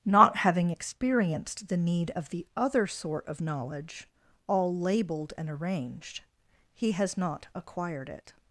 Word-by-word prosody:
Not 200 0 +9
having 180 -2 +4
experienced 200 +1 -1
the 185 -2 0
need 170 -1 +1
of 170 -6 -6
the 175 0 -7
other 250 -3 +3
sort 160 -3 -5
of 155 +2 -6
knowledge, 150 0 -6 0.4
all 180 -2 +2
labeled 175 -5 0
and 160 -1 -5
arranged, 155 -3 -5 0.5
he 225 -2 +1
has 195 -1 0
not 180 -2 -3
acquired 175 -6 -7
it. - - -14
175 Hz, 140 wpm, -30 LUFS, 160-195 Hz, 0.5 s, Not